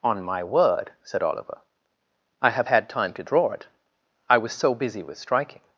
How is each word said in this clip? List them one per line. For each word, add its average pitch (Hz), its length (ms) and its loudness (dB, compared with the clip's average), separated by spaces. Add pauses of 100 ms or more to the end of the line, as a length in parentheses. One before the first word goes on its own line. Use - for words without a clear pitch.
"On 104 200 0
my 90 200 -4
word," 110 480 2 (120)
said - 180 -4
Oliver, - 380 -4 (800)
"I 123 80 4
have 117 200 0
had 117 220 2
time 101 260 -2
to 92 80 -10
draw 143 280 2
it; - 160 -12 (600)
I 123 80 8
was 113 160 0
so 131 220 2
busy 110 280 -4
with 71 140 -12
striking." - 440 -4 (160)